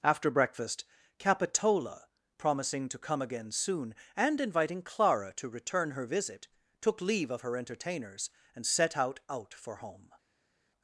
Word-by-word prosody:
After 150 0 +5
breakfast 125 -4 +2 0.4
Capitola, 195 +2 +3 0.3
promising 135 -3 0
to 130 - -6
come 150 -3 -2
again 120 -4 -6
soon, 130 - 0 0.2
and 290 +2 +3
inviting 175 - +1
Clara 140 - +3
to 130 - -7
return 160 +8 -1
her 130 -2 -6
visit, 200 - -2 0.3
took 220 -2 +2
leave 200 -3 +1
of 125 -2 -4
her 120 -1 -3
entertainers 120 - -5 0.2
and 120 - -9
set 165 +4 +5
out 130 0 +1
out - - -7
for - - -11
home. - - -15
150 Hz, 145 wpm, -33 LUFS, 125-185 Hz, 0.4 s, After